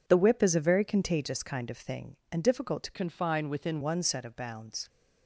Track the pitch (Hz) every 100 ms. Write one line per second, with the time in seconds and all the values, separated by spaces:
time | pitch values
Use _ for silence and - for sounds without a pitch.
0 | _ 180 208 247 196 165 151 185 208 202
1 | - 165 143 143 - 131 120 127 - 127
2 | 123 - _ 170 190 247 254 151 - -
3 | 175 - 170 156 151 143 170 156 143 170
4 | 165 131 120 113 120 113 110 - - _
5 | _ _